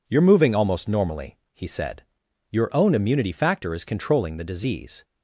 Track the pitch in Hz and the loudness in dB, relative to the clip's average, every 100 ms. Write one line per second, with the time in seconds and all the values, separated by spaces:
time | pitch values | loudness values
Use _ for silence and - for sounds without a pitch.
0 | _ 131 180 202 147 107 101 90 - 104 | _ 4 6 6 6 4 0 0 -2 -2
1 | 87 78 65 _ _ _ 90 - 73 - | -2 -4 -10 _ _ _ -6 -4 -4 -10
2 | _ _ _ _ _ 107 113 143 202 123 | _ _ _ _ _ -2 0 2 2 2
3 | 101 143 95 - 160 196 90 82 - 107 | 0 0 -2 -2 -2 -2 -6 -8 -6 -8
4 | - 147 85 80 85 90 123 80 69 - | 0 0 0 -8 -8 -6 -4 -6 -10 -16
5 | _ _ | _ _